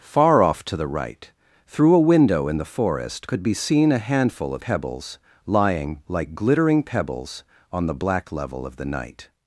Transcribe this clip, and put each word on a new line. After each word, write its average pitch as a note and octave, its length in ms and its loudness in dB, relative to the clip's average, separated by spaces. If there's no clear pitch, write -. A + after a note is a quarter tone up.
Far D3 420 4
off D#2+ 220 0
to - 100 -6
the D#2 120 -4
right, C#2 440 -8
through D#3+ 280 4
a F3 40 6
window C#3 500 4
in D#2 80 -2
the D#2 80 -4
forest D2 640 -6
could G2+ 160 -6
be G#2+ 100 -2
seen D3+ 380 2
a B2 80 2
handful A2 560 -2
of C2 80 -10
pebbles C#2 640 -6
lying, F2 640 0
like D#2+ 260 -4
glittering D3+ 480 2
pebbles, C#2+ 640 -8
on F2+ 140 -2
the D#2+ 80 -2
black F2+ 380 -4
level C2 340 -8
of C2 100 -14
the C2+ 100 -10
night. C2 440 -10